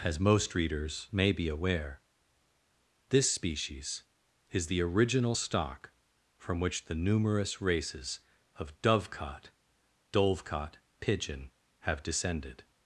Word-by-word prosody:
As 85 -4 -1
most 105 +1 +5
readers 75 -3 -2
may 100 -1 +5
be 85 -3 -1
aware, 80 -3 -2 1.1
this 135 0 +6
species 75 -5 -2 0.5
is 95 -4 0
the 90 +2 0
original 115 +7 +3
stock - - -2 0.5
from 90 -2 -4
which 90 0 -1
the 85 - -6
numerous 105 +4 +1
races 90 -5 -1 0.4
of 75 +1 -11
dovecot 110 -5 +1 0.6
dovecot 85 -5 +1 0.3
Pigeon 70 -3 -2 0.3
have - - -2
descended. 75 -8 -3
90 Hz, 105 wpm, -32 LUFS, 75-100 Hz, 1.1 s, this